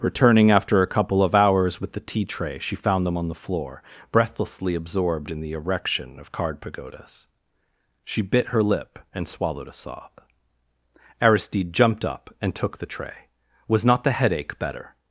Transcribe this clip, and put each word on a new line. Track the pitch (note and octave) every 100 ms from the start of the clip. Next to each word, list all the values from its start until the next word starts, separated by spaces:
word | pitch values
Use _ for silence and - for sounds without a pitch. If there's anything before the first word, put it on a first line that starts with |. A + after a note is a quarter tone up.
Returning | F#2+ - B2 A2 G#2+
after | G2+ - G2+
a | F#2
couple | - G2+ G2
of | F#2+
hours | G2+ G2+ F#2+ F#2 -
with | F#2+
the | G2+
tea | - A2
tray, | F#2+ - D#2+ C2+
she | -
found | F#2+ G#2+ F#2
them | F2+
on | E2+ E2+
the |
floor | D#2 - F2 C2+ C2+ - - -
breathlessly | A2+ A2+ - G#2+ - F#2+
absorbed | E2+ E2 F#2+ F2+ D#2+ D2+
in | D#2
the | D#2
erection | D#2 D#2 F#2 - - C2 C#2
of | C#2+
card | - E2 D2
pagodas. | - C#2+ C2 - - - _ _ _ _ _ _ _ _
She | - -
bit | G2 B2 -
her | A2+
lip | G#2 F#2 - - _
and | - E2+
swallowed | - E2+ C#2+ C#2
a |
sob. | - - B1 - - _ _ _ _ _ _ _ _ _ _
Aristide | A#2 G#2 - G#2 F2
jumped | F2+ A#2 A2
up | E2+ C2+ - _
and | -
took | - G#2 -
the | F2
tray. | - - - _ _ _ _ -
Was | A2
not | A#2 B2
the | C#3
headache | A#2+ A#2+ E2 C#2+ -
better? | D2 B1 - _ _